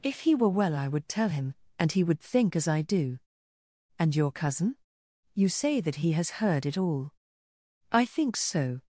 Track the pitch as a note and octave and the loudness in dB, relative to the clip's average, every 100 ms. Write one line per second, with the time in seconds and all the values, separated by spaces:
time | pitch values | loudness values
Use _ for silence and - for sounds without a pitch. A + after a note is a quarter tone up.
0 | C4+ C4 D#4+ D4+ A3 F#3+ F#3+ C#3+ C#3 D3 | -4 -2 2 4 4 4 0 0 -2 -4
1 | - G#3 A3 D3 C3+ - - - E3 F#3+ | -4 -2 0 0 -4 -8 -18 -2 0 2
2 | E3+ D#3+ - B3+ G#3+ E3 D#3+ D#3 D#3 G3 | 0 0 0 0 2 0 0 -2 0 -2
3 | C3+ B2+ _ _ _ _ _ _ _ - | -2 -6 _ _ _ _ _ _ _ -2
4 | E3 D3 D3 - D3 C3+ F#3+ C#4 _ _ | 0 2 0 0 -4 0 -2 -4 _ _
5 | _ _ _ - G3 - D4 C#4+ D#3+ C#3+ | _ _ _ 0 0 2 0 0 -2 -2
6 | E3 D#3+ E3+ - G#3+ D3 C#3 F#3+ F#3 C#3+ | 0 0 -2 -2 0 2 0 -2 -2 -2
7 | C#3 _ _ _ _ _ _ _ _ A#3 | -6 _ _ _ _ _ _ _ _ 0
8 | B3 - C#4+ - - E3 C3 B2+ _ | 0 0 -2 -2 -4 -2 -2 -6 _